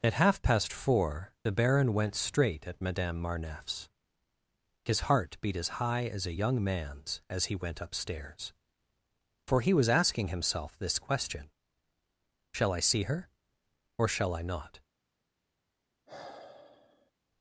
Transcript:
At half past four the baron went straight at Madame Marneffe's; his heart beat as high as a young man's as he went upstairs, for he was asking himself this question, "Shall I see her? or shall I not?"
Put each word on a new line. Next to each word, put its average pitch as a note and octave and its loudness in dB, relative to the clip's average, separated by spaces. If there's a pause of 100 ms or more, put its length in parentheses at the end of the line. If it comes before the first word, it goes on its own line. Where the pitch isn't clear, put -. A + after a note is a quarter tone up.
At A#2 4
half F#3 4
past - 2
four F#2 0
the A2 2
baron B2 4
went G#2+ 0
straight G#2+ 0
at F2 -8
Madame F2 0
Marneffe's; E2 -6 (960)
his - 0
heart B2 2
beat G2+ -2
as E2+ -4
high A#2+ -2
as G2+ -6
a F2 -4
young G#2+ 0
man's D#2 -4
as F#2 -2
he G#2 -4
went F2 -6
upstairs, - -8 (920)
for B2+ 4
he C#3+ 4
was C3 6
asking A#2+ 2
himself E2+ -4
this - -4
question, D2+ -4 (1040)
"Shall G#2 2
I F2 -2
see G#2 2
her? D#3+ -4 (680)
or A2+ 2
shall F#2+ 0
I E2 -4
not?" E2+ -6 (2500)